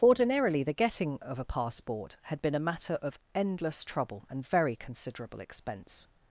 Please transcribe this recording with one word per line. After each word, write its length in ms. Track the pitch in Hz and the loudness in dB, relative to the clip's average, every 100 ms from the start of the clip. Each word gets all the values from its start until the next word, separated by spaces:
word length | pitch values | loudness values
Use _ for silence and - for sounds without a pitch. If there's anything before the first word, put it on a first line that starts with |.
Ordinarily 600 | 233 247 240 277 240 151 | 8 8 4 4 4 4
the 100 | 139 | 2
getting 460 | 147 226 - 160 135 | 2 2 2 -2 -2
of 160 | 139 131 | -8 -8
a 80 | |
passport 720 | 127 135 117 - - 110 90 - | -4 -2 0 -2 -2 -6 -6 -14
had 180 | - 151 | -8 -2
been 140 | 156 | 0
a 40 | 147 | 0
matter 360 | 160 170 - 165 | -2 -2 -2 -2
of 160 | 143 - _ | -4 -8 _
endless 480 | 190 196 185 160 - | -2 -2 0 -2 -2
trouble 420 | - 156 123 101 - | -2 -2 -4 -6 -8
and 120 | 135 | -10
very 320 | 131 180 151 | 2 2 2
considerable 640 | 113 - 117 - - 117 107 | -2 -6 -6 -6 -8 -12 -12
expense. 680 | 95 - - 101 - - - _ _ | -12 -10 -8 -10 -6 -6 -6 _ _